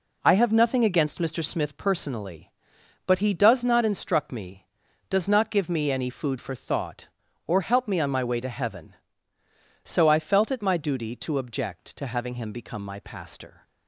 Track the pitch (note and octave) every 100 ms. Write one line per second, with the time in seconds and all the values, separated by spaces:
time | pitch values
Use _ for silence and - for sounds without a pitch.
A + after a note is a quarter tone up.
0 | _ _ C#3+ F#3+ A3+ A3 A3+ B3+ A3+ F3
1 | D3+ - E3+ - D#3 E3+ D3 - G3 F#3
2 | - A#2+ G2 D#2+ - _ _ _ _ _
3 | - F#3 G#3 F#3 A#3 B3 A#3+ A#3+ A3+ G3+
4 | - E3 - A#2+ F2+ F#2+ _ _ _ _
5 | _ F#3+ F3+ G#3 A3 G3+ F3 E3+ D3 C3
6 | B2+ - D3 C3 - C3 - C3 F2 -
7 | - _ _ _ - F#3 F3+ B3 B3 F#3
8 | C#3+ C3 B2 A#2+ B2+ B2 A#2+ F#2 E2 -
9 | _ _ _ _ _ _ _ _ - -
10 | D#3 D#3 - G3+ A3 C4 G3 F3 D3 C3+
11 | A2+ A#2+ - C#3+ B2+ - G#2+ F2 - -
12 | C3 B2 B2 B2 A2 A2 - G#2+ G2 G2+
13 | - G2+ F2 - - - _ _